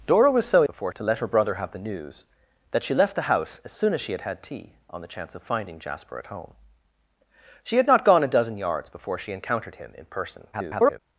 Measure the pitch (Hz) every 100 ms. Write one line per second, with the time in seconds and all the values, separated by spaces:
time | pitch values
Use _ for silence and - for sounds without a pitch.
0 | - 185 277 254 208 180 147 - 92 -
1 | 104 110 110 110 104 98 90 92 107 95
2 | 73 - - _ _ _ _ - - 135
3 | 190 - 143 101 80 - - - 214 170
4 | - 92 104 92 - 120 82 _ _ 87
5 | 82 - 80 - - - 95 80 76 71
6 | - 62 - 98 - _ _ _ _ _
7 | _ _ _ _ - - - 233 262 247
8 | - 175 139 120 117 104 92 78 - -
9 | - 92 - 95 - 117 98 - 58 -
10 | - - 90 - - 107 90 104 254 -
11 | _